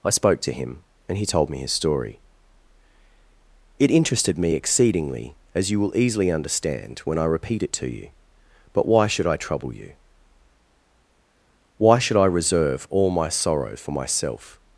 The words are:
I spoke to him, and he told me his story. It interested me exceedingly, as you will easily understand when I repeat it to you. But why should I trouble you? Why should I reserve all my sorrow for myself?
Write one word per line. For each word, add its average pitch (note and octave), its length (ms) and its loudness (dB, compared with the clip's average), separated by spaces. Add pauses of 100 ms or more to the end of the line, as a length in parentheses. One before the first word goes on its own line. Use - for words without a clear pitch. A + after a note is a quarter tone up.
I G2 60 2
spoke G2+ 320 4
to C2 120 -4
him, B1+ 300 -10 (240)
and F#2 100 -6
he G#2 80 -2
told D#2 240 0
me C#2+ 100 -8
his C2 120 -8
story. B1+ 500 -4 (1600)
It C3+ 140 4
interested B2+ 460 2
me E2+ 180 2
exceedingly, C#2+ 840 0 (180)
as F#2+ 160 0
you G#2 80 0
will G2+ 160 -2
easily G#2+ 360 2
understand C#2 680 -4
when D#2 180 -4
I D#2+ 80 0
repeat E2 380 -2
it - 100 -6
to - 140 -8
you. A1 220 -10 (640)
But - 140 2
why G#2+ 200 6
should - 200 -2
I D#2+ 100 2
trouble C#2 360 -6
you? G#1+ 200 -18 (1800)
Why A2 200 6
should A#2 200 0
I G2 80 6
reserve E2+ 640 0
all G2 200 2
my E2 200 -2
sorrow C#2 460 -2
for - 160 -12
myself? C2 680 -6 (180)